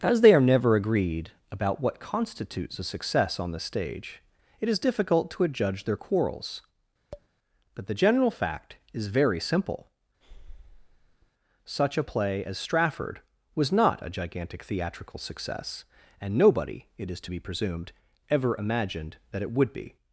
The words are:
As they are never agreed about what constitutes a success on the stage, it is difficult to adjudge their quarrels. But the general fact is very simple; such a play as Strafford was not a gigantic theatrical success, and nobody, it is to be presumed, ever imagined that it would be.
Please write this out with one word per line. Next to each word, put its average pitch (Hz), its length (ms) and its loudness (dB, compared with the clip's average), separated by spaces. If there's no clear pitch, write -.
As 226 180 4
they 220 120 12
are 147 80 8
never 127 340 6
agreed 98 540 2
about - 280 -2
what 127 200 -2
constitutes - 800 -6
a 92 40 -8
success - 560 -2
on 87 120 -4
the 82 80 -6
stage, - 640 -8
it 220 80 -2
is 214 100 0
difficult 196 520 2
to - 120 0
adjudge 104 400 0
their 104 140 0
quarrels. - 640 -2
But 101 120 -10
the 107 80 -2
general 240 340 4
fact - 460 -6
is 110 160 -6
very 104 320 2
simple; - 480 -2
such - 320 -2
a 151 80 0
play 101 420 -2
as 95 140 -8
Strafford - 640 -2
was 147 180 0
not 202 320 2
a 85 60 -8
gigantic 87 540 -8
theatrical - 560 -6
success, - 640 -10
and 101 160 -4
nobody, 117 520 4
it 92 140 -8
is 85 80 -8
to - 120 -10
be 87 120 -6
presumed, 87 500 -6
ever 127 260 0
imagined 104 600 -4
that 98 100 -4
it - 80 -6
would 127 220 0
be. - 240 -12